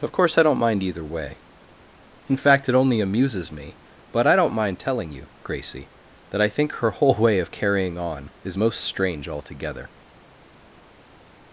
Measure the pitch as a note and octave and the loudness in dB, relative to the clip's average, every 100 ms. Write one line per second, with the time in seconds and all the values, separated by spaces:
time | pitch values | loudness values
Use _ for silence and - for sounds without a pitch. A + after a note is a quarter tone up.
0 | C3+ - F3 - D#3 B2 A#2 G#2 F#2 E2 | -2 2 4 6 4 4 2 2 -2 -4
1 | D#2 D#2+ C#2+ C#2+ - - - - - - | -6 -6 -8 -12 -20 -20 -20 -20 -20 -20
2 | - - - C3+ C#3+ C#3 C#3 B2+ C3+ A#2 | -20 -20 -4 2 4 4 4 4 4 2
3 | G2 G#2+ C3+ G#2+ D#2+ D#2 C#2+ - - - | 2 2 2 0 -6 -10 -14 -16 -20 -20
4 | - A#2 C3 F#3 E3 A2+ G#2 F#2 - B2+ | -4 0 4 4 2 0 -2 -2 -4 -4
5 | E2 C#2 D2+ - - D2 - C2+ C2+ - | -6 -10 -16 -16 -8 -6 -6 -8 -14 -20
6 | - - - G2+ G#2+ - D3 - A#2 - | -20 -20 -6 0 0 0 -2 0 -2 2
7 | C#3 A2+ A2+ G2+ E2+ - G#2 G2 F#2 F2 | 2 4 2 2 -2 -2 0 0 -2 -4
8 | F2 D2 C#2+ - - F2+ A2+ - - - | -6 -6 -12 -12 -6 0 0 0 -4 -2
9 | F#2+ D#2 C#2+ D2+ - C#2+ D2+ C2 - - | -4 -4 -8 -8 -10 -10 -8 -8 -14 -20
10 | - - - - - - - - - - | -20 -20 -20 -20 -20 -20 -20 -20 -20 -20
11 | - - - - - | -20 -20 -20 -20 -20